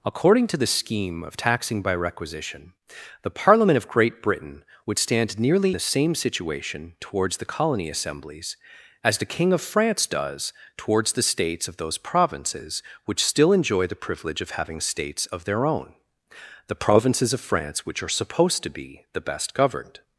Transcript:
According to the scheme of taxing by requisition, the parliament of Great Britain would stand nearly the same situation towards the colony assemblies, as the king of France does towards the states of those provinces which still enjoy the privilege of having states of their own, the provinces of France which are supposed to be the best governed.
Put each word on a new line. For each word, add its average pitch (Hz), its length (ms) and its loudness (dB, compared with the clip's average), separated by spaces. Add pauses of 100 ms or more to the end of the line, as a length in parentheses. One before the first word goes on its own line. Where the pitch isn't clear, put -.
According 226 440 4
to 170 100 -2
the 127 80 2
scheme 92 580 -2
of 80 140 -12
taxing 117 460 -2
by 95 100 0
requisition, 82 800 -6 (480)
the - 80 -6
parliament 202 480 6
of 113 100 0
Great 113 360 2
Britain 76 420 -4 (200)
would 104 120 -2
stand 113 400 0
nearly 180 340 4
the 92 80 -4
same 156 340 2
situation 80 880 -6
towards 95 380 -2
the - 80 -8
colony 120 440 -2
assemblies, 76 680 -10 (480)
as 107 140 2
the - 120 -4
king 185 220 2
of 170 80 0
France 220 440 0
does 71 460 -6 (240)
towards 107 380 0
the 120 80 0
states 85 440 -2
of 87 120 -12
those 80 200 -6
provinces - 840 -2 (220)
which - 180 -2
still 165 300 4
enjoy 107 340 2
the - 80 -6
privilege 82 460 -6
of 90 100 -8
having 80 300 -6
states - 460 -6
of 85 180 -10
their 107 200 0
own, 151 280 -2 (720)
the - 80 -6
provinces 117 560 4
of 127 80 -2
France 76 460 -4
which - 180 -8
are 87 60 -8
supposed - 540 0
to 82 60 -6
be 69 440 -14
the 80 80 -4
best - 320 -8
governed. - 480 0 (160)